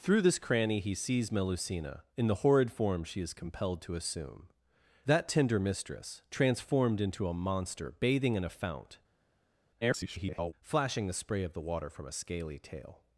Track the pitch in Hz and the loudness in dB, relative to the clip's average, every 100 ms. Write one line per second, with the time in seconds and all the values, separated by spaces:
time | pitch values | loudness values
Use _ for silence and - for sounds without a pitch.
0 | - 214 180 170 - 117 110 107 101 92 | 4 6 6 2 0 2 4 2 0 -2
1 | - 127 110 107 95 90 - 90 73 71 | 0 0 2 0 0 0 -2 -4 -4 -10
2 | _ - 113 101 143 139 120 - 107 90 | _ 0 2 4 6 6 4 0 0 0
3 | 80 101 85 - 85 - 98 87 - 85 | -2 -4 -6 -6 -10 -4 -4 -4 -6 -6
4 | - 87 69 50 - _ _ _ _ _ | -4 -6 -8 -12 -20 _ _ _ _ _
5 | - 160 - 160 131 110 95 95 - - | 2 2 2 2 4 4 2 -2 -6 -10
6 | - - _ - 131 120 - 139 123 104 | -12 -16 _ 2 2 2 0 2 4 2
7 | 101 - 92 87 92 95 90 - 65 - | 0 0 -2 0 -2 -2 -4 -6 -10 -2
8 | 120 135 127 107 87 - 95 69 50 - | 0 2 2 0 -2 -4 -6 -6 -12 -20
9 | _ _ _ _ _ _ _ _ 117 - | _ _ _ _ _ _ _ _ 0 0
10 | 92 - 92 87 85 - - 151 135 - | -4 -6 -6 -4 -6 -6 -2 0 0 -2
11 | 98 87 - 101 90 82 80 82 73 - | -2 -4 -4 -2 -2 -6 -4 -4 -6 -10
12 | 69 - - 87 80 71 - - - - | -10 -10 -6 -4 -4 -8 -12 -14 -14 -20
13 | _ | _